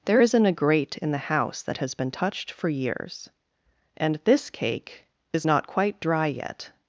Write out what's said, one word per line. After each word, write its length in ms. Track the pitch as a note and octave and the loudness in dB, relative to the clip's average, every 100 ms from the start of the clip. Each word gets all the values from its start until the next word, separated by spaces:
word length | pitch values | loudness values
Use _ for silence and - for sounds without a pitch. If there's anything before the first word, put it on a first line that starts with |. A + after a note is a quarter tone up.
"There 160 | - A3+ | 4 4
isn't 240 | A#3 A#3+ | 6 6
a 60 | G#3 | 4
grate 460 | E3+ D3 D#3 C#3 - | 4 2 2 0 -4
in 140 | D#3 | -4
the 60 | C#3+ | -4
house 440 | - D#3 A#2+ - | -2 -2 -2 -6
that 160 | - - | -8 -6
has 160 | C3 | -6
been 180 | - B2+ | -4 -6
touched 400 | - F#3+ - - | -4 -6 -4 -12
for 180 | - F3 | -6 -4
years. 600 | C#3+ B2+ - - - - _ _ _ _ _ _ - | -2 -4 -4 -10 -14 -18 _ _ _ _ _ _ -2
And 220 | D#3 D#3 | -2 0
this 240 | - C#4+ - | 4 4 2
cake 560 | - A2+ A#2 - - _ _ _ | -4 -4 -4 -8 -20 _ _ _
is 120 | E3 | -2
not 260 | D#3+ D3 - | 2 2 2
quite 340 | - G3+ - | -2 -2 -2
dry 260 | D#3+ D#3+ D#3 | -2 0 0
yet. 440 | B2 - - - _ | -4 -10 -12 -18 _